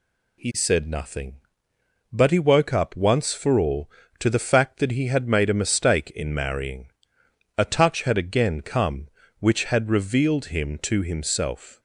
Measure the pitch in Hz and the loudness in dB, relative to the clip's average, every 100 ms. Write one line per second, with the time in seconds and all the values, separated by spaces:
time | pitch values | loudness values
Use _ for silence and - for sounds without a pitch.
0 | _ _ _ _ 123 - - 85 76 78 | _ _ _ _ -8 -4 0 0 0 -6
1 | - - 67 67 _ _ _ _ _ _ | -6 -10 -12 -14 _ _ _ _ _ _
2 | _ 110 135 175 147 143 147 110 85 90 | _ 2 4 4 4 4 4 -2 -2 0
3 | 98 131 - - 143 123 78 71 73 _ | 2 2 0 -4 2 2 2 -2 -6 _
4 | _ _ 120 113 - 131 135 - 139 123 | _ _ -2 0 2 2 2 -2 -4 -2
5 | 131 135 120 107 104 101 - - 131 90 | -2 -2 0 2 2 0 0 0 2 2
6 | - - 76 73 67 67 67 64 65 _ | -2 -8 -4 -4 -4 -4 -6 -10 -16 _
7 | _ _ _ _ _ - 104 - 165 - | _ _ _ _ _ -2 -2 2 2 2
8 | - 104 87 123 113 76 - 131 92 69 | -2 -2 0 0 0 -2 -4 -2 -2 -4
9 | 71 _ _ _ 104 117 - 120 110 110 | -12 _ _ _ 0 0 0 -2 2 -2
10 | 98 127 151 151 - 85 73 76 - 107 | 0 0 2 -2 -4 -4 -4 -6 -2 -2
11 | 87 80 76 - 73 62 - - | -2 -6 -4 -4 -4 -6 -14 -20